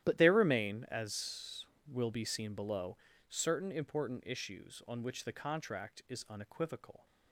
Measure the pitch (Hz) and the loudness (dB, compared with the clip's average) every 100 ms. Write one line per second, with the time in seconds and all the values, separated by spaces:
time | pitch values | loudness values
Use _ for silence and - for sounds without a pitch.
0 | - 147 170 208 185 120 104 107 - 117 | 0 8 10 10 6 4 2 -4 -6 -6
1 | 107 - - - - - - _ - 123 | -4 -4 -6 -8 -12 -12 -16 _ -6 -2
2 | 117 113 110 - 107 104 104 101 90 - | 0 0 -2 -4 -4 -4 0 0 -2 -8
3 | - - _ - 165 151 190 170 143 151 | -20 -20 _ -2 0 0 0 -4 -2 -2
4 | 127 123 - 123 - 92 - - - 120 | -2 -4 -6 -6 -6 -10 -14 -16 -8 -6
5 | 120 - - - 143 156 - 98 104 - | -4 -6 -8 -6 -4 -4 -4 -6 -8 -14
6 | - 151 - 107 104 - 160 127 - - | -10 -10 -8 -10 -10 -6 -4 -4 -12 -20
7 | _ _ _ | _ _ _